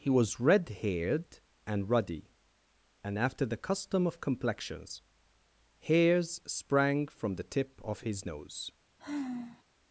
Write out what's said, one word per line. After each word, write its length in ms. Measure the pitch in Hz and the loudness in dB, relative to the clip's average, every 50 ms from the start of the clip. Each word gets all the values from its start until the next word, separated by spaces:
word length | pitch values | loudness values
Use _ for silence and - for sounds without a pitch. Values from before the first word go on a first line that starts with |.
He 80 | - 143 | 2 4
was 300 | 131 127 117 104 - - | 4 6 4 4 0 2
red 280 | 120 139 185 202 170 - 104 - | 4 4 4 4 2 -2 -8 -4
haired 600 | - 104 92 85 82 92 131 160 175 _ - - _ _ _ _ _ | -2 0 0 0 0 0 0 -2 -2 _ -18 -20 _ _ _ _ _
and 200 | - 107 101 98 | -2 -2 -2 0
ruddy, 440 | 101 120 120 104 92 85 76 - _ _ _ _ _ _ _ _ _ _ _ _ _ _ _ - | 2 2 2 2 0 -8 -8 -10 _ _ _ _ _ _ _ _ _ _ _ _ _ _ _ -8
and 160 | 101 101 101 | -4 -2 0
after 260 | 117 131 - - 143 | -2 -2 0 -2 -2
the 180 | 110 113 - - | -2 -2 -6 -2
custom 440 | - 143 - - _ - 190 180 | -4 -4 -4 -2 _ 0 0 0
of 120 | 175 - - | 0 -2 -4
complexions, 840 | - 147 131 - - 120 101 - - - 80 80 80 - - - _ _ _ _ _ _ _ _ _ _ _ _ _ _ _ | -2 -2 -2 0 -2 -4 -2 -4 -8 -10 -10 -10 -10 -14 -16 -18 _ _ _ _ _ _ _ _ _ _ _ _ _ _ _
hairs 640 | _ - - 156 170 170 170 175 175 175 165 - - _ | _ -2 2 4 6 6 6 6 4 2 -2 -8 -12 _
sprang 600 | - - - - _ 139 139 139 139 143 147 147 | -10 -10 -10 -2 _ 4 4 4 4 2 0 -2
from 280 | 143 - _ - 104 95 | -4 -6 _ -4 -4 -2
the 140 | 90 92 - | -4 -6 -2
tip 300 | - 135 135 - _ - - | -2 -2 -2 -2 _ -12 -8
of 160 | 110 107 - | -8 -8 -4
his 240 | - 117 104 95 - | -4 -4 -4 -4 -6
nose. 480 | - 78 76 78 - - - - - _ _ _ _ _ _ - 285 294 285 269 254 247 240 240 240 233 _ _ _ _ _ _ _ | -8 -8 -8 -12 -14 -14 -12 -14 -14 _ _ _ _ _ _ -12 -8 -6 -6 -6 -6 -8 -8 -10 -12 -16 _ _ _ _ _ _ _